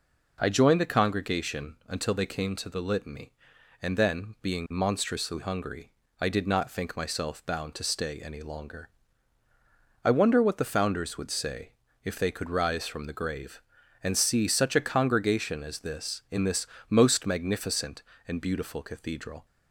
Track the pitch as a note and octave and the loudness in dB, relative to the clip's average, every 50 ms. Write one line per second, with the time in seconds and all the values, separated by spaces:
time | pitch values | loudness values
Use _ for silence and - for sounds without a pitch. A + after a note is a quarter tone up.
0 | _ _ _ _ _ _ _ - - G#2 G2+ - C3 C#3+ D#3+ F3 F3 - - A2+ | _ _ _ _ _ _ _ -2 -2 2 6 8 8 8 8 6 2 2 4 4
1 | G#2+ G#2 G2 G2 - - F2+ E2+ E2 - - D2+ C#2+ D#2 - _ _ - F#2 F#2 | 4 4 2 -2 -2 0 -2 -2 -2 -4 -6 -6 -8 -8 -14 _ _ -8 -8 -2
2 | - - G2+ G2+ G2 - - - F#2+ F#2+ G2 - - G2 F2+ F#2 F2+ F#2 G#2 F#2+ | 0 0 0 0 0 -2 -2 -2 -2 -2 -2 -6 -8 -8 -6 -6 -2 0 -2 -2
3 | - D#2 C#2+ C#2 C#2+ - _ _ _ - _ _ _ _ - _ - F2+ F#2 F2+ | -2 -6 -12 -12 -14 -16 _ _ _ -20 _ _ _ _ -16 _ -4 -2 2 4
4 | G#2+ G2 E2 F2 F#2 G#2+ G#2+ _ - F#2+ F2+ F2 E2 - F2 F2+ F#2+ G2 G2+ - | 4 2 2 -2 -8 -10 -14 _ -4 -4 -4 -4 -4 -4 0 0 2 2 2 0
5 | - - F2+ E2 - - E2+ D#2 - F#2+ F#2 F#2 - C#2 C2 - - _ _ _ | -2 -4 -4 -6 -6 -6 -6 -6 -4 -4 -6 -4 -6 -8 -10 -12 -14 _ _ _
6 | _ _ _ _ F2+ F#2+ F#2 G#2 F2+ G2 G2 F#2 - - - - F2+ E2 - E2+ | _ _ _ _ -2 0 2 2 2 4 2 2 2 -2 -4 -6 -6 -6 -6 -6
7 | E2 - - - E2 D2+ D2+ - _ - E2+ D#2+ D#2 D2+ - - - - - - | -6 -4 -4 -4 -4 -4 -6 -8 _ -4 -4 -4 -6 -10 -10 -6 -4 -4 -2 -2
8 | F2 D2+ D2 D#2 - D2+ D2+ D2 D2+ D2+ D2+ D2+ D2+ D2 - D#2 D#2+ _ _ _ | -4 -6 -6 -8 -10 -12 -12 -10 -10 -10 -10 -10 -10 -12 -14 -16 -16 _ _ _
9 | _ _ _ _ _ _ _ _ _ _ _ _ _ _ _ _ _ _ _ _ | _ _ _ _ _ _ _ _ _ _ _ _ _ _ _ _ _ _ _ _
10 | _ A2+ B2 C#3+ G3 A3+ A#3 B3 A3+ G#3 - - C3+ - - G#2+ G2+ G#2 F#2+ F2+ | _ 4 6 6 6 6 6 6 6 4 2 0 -4 0 2 2 2 2 2 0
11 | E2+ - - - C2+ - - - - D2+ B1+ - - - _ _ _ _ _ _ | -4 -4 -6 -10 -8 -6 -6 -4 -4 -4 -6 -8 -12 -16 _ _ _ _ _ _
12 | _ G2 G2+ - - F2+ - - F2+ E2+ F2 F2+ F2 E2 E2 E2 - - - D#2+ | _ -8 -2 0 -2 -2 -2 -4 -6 -2 0 0 2 2 0 -2 -6 -8 -10 -8
13 | D2 D2 - - E2 D#2+ D2+ C#2 C#2 - - - _ _ _ _ _ _ _ _ | -10 -8 -8 -6 -6 -4 -4 -6 -10 -14 -16 -20 _ _ _ _ _ _ _ _
14 | - F#2+ F#2+ - - - - A#2 G#2+ F#2+ - - C3+ C3 - D3 C#3+ - - C3 | -4 -2 2 2 2 2 2 2 2 2 2 2 2 2 2 0 0 2 2 2
15 | C3 C3 A#2+ A2+ G2+ G#2+ G#2+ G#2+ - - F2 D2+ D2 D2+ D2+ - - E2 D2+ D2+ | 4 4 4 4 4 2 2 0 0 -4 -6 -6 -6 -10 -10 -8 -8 -8 -8 -8
16 | - - - - _ _ - G2+ F#2+ F#2+ F2+ - - - - - - _ G#2 A2+ | -8 -8 -10 -10 _ _ -2 0 0 2 0 -2 -6 -6 -14 -20 -4 _ 8 8
17 | A#2+ B2+ - - - G2 F2+ F2 E2+ F#2 G2+ - - F#2+ - - - C#2+ C2+ - | 8 8 6 2 2 0 -2 0 0 0 -2 0 -2 -4 -2 -2 -4 -6 -10 -14
18 | _ _ - _ _ - F2 E2+ - F#2 F#2 E2 - - - D#2 C#2+ - - - | _ _ -20 _ _ -6 -4 -2 0 -2 -2 -2 -4 -6 -8 -10 -8 -8 -12 -8
19 | - - D#2+ D2 - - D#2 D#2 - _ _ _ _ _ | -6 -8 -6 -6 -8 -12 -12 -14 -16 _ _ _ _ _